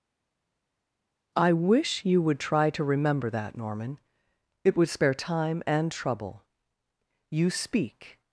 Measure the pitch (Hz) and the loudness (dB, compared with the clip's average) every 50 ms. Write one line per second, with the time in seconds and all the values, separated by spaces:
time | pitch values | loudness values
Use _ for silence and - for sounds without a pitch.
0 | _ _ _ _ _ _ _ _ _ _ _ _ _ _ _ _ _ _ _ _ | _ _ _ _ _ _ _ _ _ _ _ _ _ _ _ _ _ _ _ _
1 | _ _ _ _ _ _ _ 170 170 175 170 165 170 185 220 269 330 - - - | _ _ _ _ _ _ _ 2 4 4 4 4 4 4 4 4 4 0 -6 -4
2 | - 185 180 180 165 156 147 139 - - 160 151 151 156 - - 151 139 143 139 | 0 2 2 4 4 2 0 0 -2 0 2 2 2 2 0 -2 -2 0 0 2
3 | 147 147 147 139 127 113 110 110 107 98 - 120 113 107 107 107 110 123 143 - | 2 2 0 0 -2 -2 -4 -4 -6 -6 -10 -8 -8 -8 -8 -8 -8 -10 -10 -14
4 | _ _ _ _ _ _ _ _ _ _ _ _ _ - - 170 170 160 - - | _ _ _ _ _ _ _ _ _ _ _ _ _ 2 4 4 0 0 0 0
5 | 165 139 131 - - - 170 165 156 160 160 170 - - 151 151 160 165 - - | 0 0 0 -2 -4 -4 -4 -2 -2 -2 -4 -4 -2 -2 0 0 0 -2 -4 -6
6 | - 139 117 107 110 95 104 107 _ _ _ _ _ _ _ _ _ _ _ _ | -4 -4 -4 -4 -8 -12 -12 -16 _ _ _ _ _ _ _ _ _ _ _ _
7 | _ _ _ _ _ _ 160 156 170 180 - - - - - 226 143 104 _ _ | _ _ _ _ _ _ -2 0 0 0 -2 -4 -8 -2 -2 -2 -2 -4 _ _
8 | - - - _ _ _ | -20 -20 -20 _ _ _